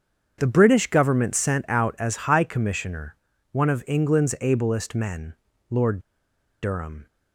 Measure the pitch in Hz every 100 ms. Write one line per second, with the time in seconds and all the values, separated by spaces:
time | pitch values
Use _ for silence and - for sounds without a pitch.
0 | _ _ _ _ 139 156 214 254 - 156
1 | 139 127 117 - - 139 - 120 117 -
2 | 113 - - 156 160 127 107 95 95 82
3 | 73 _ _ _ _ 131 147 135 - 147
4 | 156 156 143 - 131 127 117 110 - 117
5 | 107 85 80 - _ _ _ 120 120 98
6 | - _ _ _ _ _ 104 92 80 78
7 | 73 _ _